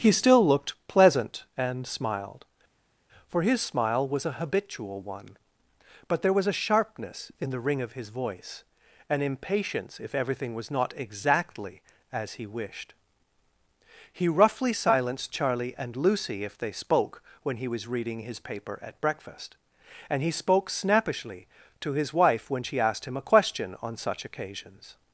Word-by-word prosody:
He 220 - +8
still 255 +3 +8
looked 140 -4 +3
pleasant 185 -6 +6
and 125 0 -3
smiled, 100 -5 -5 0.9
for 175 - +1
his 235 +4 +3
smile 120 +3 0
was 140 0 -2
a - - -4
habitual 145 - -3
one; 100 0 -12 0.7
but 170 - 0
there 190 0 +3
was 200 0 +2
a 205 - +1
sharpness 220 0 0
in 135 - -3
the 130 -1 -4
ring 140 +2 -1
of 115 -2 -6
his 115 -5 -10
voice, 120 -6 -7 0.5
an 145 -1 +1
impatience 185 +9 -3
if - - -11
everything 135 -2 -2
was 115 -1 -8
not 125 -3 -1
exactly 105 -7 -1 0.3
as 110 -1 -5
he 115 - -9
wished. 115 +3 -9 1.2
He 175 -1 0
roughly 220 +8 +5
silenced 130 - +1
Charlie 125 -4 -1
and 120 0 -7
Lucy 180 - +1
if 105 0 -8
they - - -5
spoke - - 0 0.2
when 135 -4 -3
he 130 +2 -5
was 120 -2 -5
reading 115 -2 -4
his 115 0 -9
paper - - -9
at - - -14
breakfast, - - -4 0.5
and 140 - +1
he 165 +3 0
spoke 185 +4 +2
snappishly 215 +3 0 0.3
to 150 -5 -3
his 150 -1 -1
wife 150 - +4
when 130 -2 -1
she 125 - -4
asked 110 +5 +1
him 130 +1 -6
a 135 - -9
question 195 - +4
on 115 -1 -7
such - - -5
occasions. 100 0 -11
135 Hz, 160 wpm, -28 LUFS, 115-180 Hz, 1.2 s, He